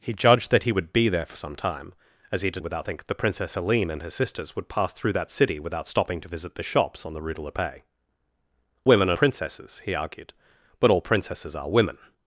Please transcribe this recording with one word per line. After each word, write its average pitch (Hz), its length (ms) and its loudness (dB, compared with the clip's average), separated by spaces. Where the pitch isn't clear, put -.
He 120 120 -4
judged 120 360 6
that 120 140 4
he 120 80 0
would 92 200 -2
be 117 160 4
there 87 200 0
for - 100 -12
some 73 180 -8
time, 76 380 -6
as 95 100 -2
he 98 80 -2
did 87 140 -6
without 82 300 -6
think 87 220 -10
the - 80 -4
Princess 98 400 -2
Aline 95 340 0
and 78 140 -6
her 82 80 -10
sisters - 440 -6
would 95 120 -6
pass 98 260 -2
through 104 200 0
that 87 180 -2
city 87 260 2
without 80 300 -6
stopping 90 320 0
to 85 80 -14
visit 85 280 -10
the 82 80 -8
shops - 400 -2
on 80 100 -8
the 78 80 -8
Rue 80 120 -4
de 78 80 -8
la 73 80 -8
Paix. 73 320 -6
"Women 101 240 8
are 87 80 4
princesses," - 720 -2
he 98 80 -4
argued, - 400 -8
"but 123 100 6
all 95 120 6
princesses 90 540 -2
are 73 140 -8
women." 95 300 2